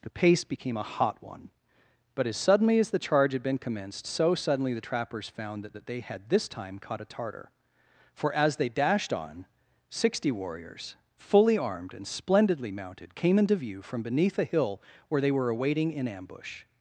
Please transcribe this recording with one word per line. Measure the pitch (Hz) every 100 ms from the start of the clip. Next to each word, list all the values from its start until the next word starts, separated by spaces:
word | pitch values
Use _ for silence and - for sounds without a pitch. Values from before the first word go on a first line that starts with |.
The | -
pace | - 180 175
became | - - 131 113
a |
hot | 104 - 117 -
one; | 104 90 87 _ _ _ _ _ _
but, | -
as | 117
suddenly | 107 - 202 220 226
as | 214
the | 180
charge | - 147 139
had | 135
been | 131 135
commenced, | - 107 98 - -
so | - 165
suddenly | 175 - 139 131
the | 117
trappers | - 120 113 113 -
found | - 107 107
that | 104
that | 104 101
they | 123
had, | - 98 104
this | 196 -
time | - 95 98
"caught | - 110
a | 107
Tartar;" | - 117 - - _ _ _ _ _ _
for, | - 147
as | 151 151 143
they | 123
dashed | 113 147 202 -
on, | 98 78 82 - _ _ _ _
sixty | - 233 233 151
warriors, | 107 92 82 82 - - - _ _
fully | - 202 226 214
armed | 123 87 90
and | 98 98
splendidly | - - 196 214 156 117
mounted, | 98 92 95 85
came | - 170 202
into | 202 202
view | 123 98
from | - 120
beneath | 113 131 190 -
a |
hill | 160 165 117 101 - - _
where | 143
they | 139
were | 139 123
awaiting | 113 135 151 160
in | 151 127
ambush. | 95 92 - - - - _